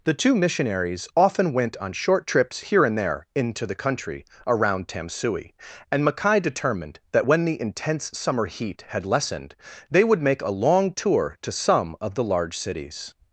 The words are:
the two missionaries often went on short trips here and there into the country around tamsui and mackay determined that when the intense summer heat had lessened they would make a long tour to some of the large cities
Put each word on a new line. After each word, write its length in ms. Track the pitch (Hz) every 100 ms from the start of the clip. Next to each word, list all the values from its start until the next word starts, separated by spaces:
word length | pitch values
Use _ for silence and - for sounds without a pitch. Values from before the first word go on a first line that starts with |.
the 140 | - 143
two 180 | 262
missionaries 720 | 240 170 - 127 95 87 90 -
often 380 | - 190 - 180
went 240 | 127 117 -
on 160 | 98
short 320 | - - 185
trips 340 | - 143 127 -
here 240 | - 196
and 140 | 131 110
there 300 | 92 73 -
into 320 | 143 120 110 110
the 100 | 95
country 480 | 135 131 - 71 - - -
around 400 | 117 107 95 92
tamsui 680 | 92 85 - 123 87 - _ - - -
and 120 | 143
mackay 360 | 147 - 202 214
determined 600 | 175 - 139 98 76 - _
that 160 | 117
when 200 | 117 160
the 160 | 170 156
intense 560 | 110 - 156 156 - -
summer 300 | - 127 101
heat 380 | - 110 - -
had 140 | 104
lessened 520 | 92 127 - 78 67 - - - -
they 140 | 165
would 180 | 226 202
make 200 | 143 139
a 120 | 101
long 400 | 98 123 185 196
tour 420 | 185 214 127 73 -
to 80 | -
some 460 | - - 165 85 80
of 140 | 107
the 80 | 98
large 340 | 113 90 85 -
cities 560 | 104 80 71 - - _ _